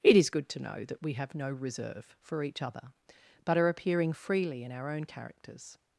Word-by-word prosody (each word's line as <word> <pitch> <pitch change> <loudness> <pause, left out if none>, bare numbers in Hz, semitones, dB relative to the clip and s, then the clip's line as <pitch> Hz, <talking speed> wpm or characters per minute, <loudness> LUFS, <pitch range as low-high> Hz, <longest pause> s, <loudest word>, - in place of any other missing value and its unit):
It - - +13
is 175 -9 +10
good 145 +2 -1
to - - -5
know - - -7
that - - -9
we 155 -2 -2
have 135 +5 -6
no 135 -2 -3
reserve 130 -3 -6
for 155 -2 -3
each 145 0 -5
other, 130 0 -7 0.5
but 170 -1 +4
are 170 0 +7
appearing 170 -1 +2
freely 170 -8 0
in 125 - -9
our 130 +3 -6
own 155 +1 -3
characters. - - -14
150 Hz, 210 wpm, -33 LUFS, 135-170 Hz, 0.5 s, It